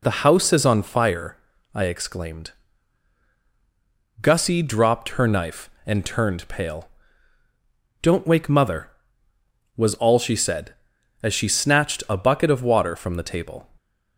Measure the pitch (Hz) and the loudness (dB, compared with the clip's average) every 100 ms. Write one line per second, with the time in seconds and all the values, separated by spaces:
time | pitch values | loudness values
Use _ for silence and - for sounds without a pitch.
0 | 120 - 143 185 - 160 131 110 - 120 | -2 2 4 4 4 2 4 2 0 0
1 | 117 87 82 - _ _ _ 107 92 85 | 0 -2 -8 -16 _ _ _ -4 -4 -4
2 | - - 82 80 78 _ _ _ _ _ | -10 -10 -10 -12 -16 _ _ _ _ _
3 | _ _ _ _ _ _ _ _ _ _ | _ _ _ _ _ _ _ _ _ _
4 | _ - 123 165 - 175 151 110 113 117 | _ -2 2 2 2 -2 -2 2 2 2
5 | - - 117 101 85 - - _ - 104 | -4 0 2 0 -2 -10 -20 _ -4 -4
6 | - - 110 87 - - 82 78 - _ | -2 -2 -2 -4 -8 -8 -6 -8 -14 _
7 | _ _ _ _ _ _ _ _ _ _ | _ _ _ _ _ _ _ _ _ _
8 | 165 180 170 165 160 143 120 82 - _ | 2 2 2 0 2 2 2 -2 -10 _
9 | _ _ _ _ _ _ _ - 110 104 | _ _ _ _ _ _ _ -2 -2 2
10 | 117 120 - 110 - 80 - _ _ _ | 2 4 2 -2 -2 -4 -8 _ _ _
11 | _ _ 110 - 107 - 143 147 147 - | _ _ -4 -2 -2 -2 2 2 2 -6
12 | - 98 127 135 160 131 123 110 87 82 | -4 0 2 2 2 2 2 2 2 -4
13 | - 87 - 87 82 - - _ _ _ | -6 -6 -6 -8 -10 -16 -18 _ _ _
14 | _ | _